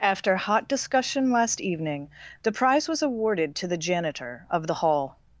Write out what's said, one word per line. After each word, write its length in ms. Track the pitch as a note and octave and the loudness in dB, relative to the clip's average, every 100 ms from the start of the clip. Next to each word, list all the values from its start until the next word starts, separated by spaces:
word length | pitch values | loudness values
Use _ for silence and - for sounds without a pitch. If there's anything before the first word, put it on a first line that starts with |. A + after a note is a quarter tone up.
After 340 | G3+ G3 G#3 | 2 2 2
hot 320 | F#3+ - G#3+ - | 2 2 0 2
discussion 640 | C4+ - C4 B3+ C4+ C4 | -4 2 0 0 0 2
last 300 | A#3+ A#3 - | 2 2 0
evening, 480 | F#3+ E3 D#3 C#3+ C#3+ - - - | -2 -2 -2 -4 -8 -18 -20 -4
the 100 | A3+ | -4
prize 380 | G#3+ C4 C#4+ D4+ | 2 2 4 2
was 140 | D#4+ | -2
awarded 520 | D4 A#3 A3 G3 D#3 D3 | 0 0 0 2 0 -2
to 100 | F3+ | -4
the 100 | E3+ | -2
janitor 680 | D#3+ F3 E3 - B2 A#2+ - | 0 0 -2 -6 -10 -12 -4
of 160 | F3 | -2
the 80 | D#3+ | -2
hall. 460 | D#3+ E3 D3 C#3 - _ - | 0 2 2 0 -10 _ -20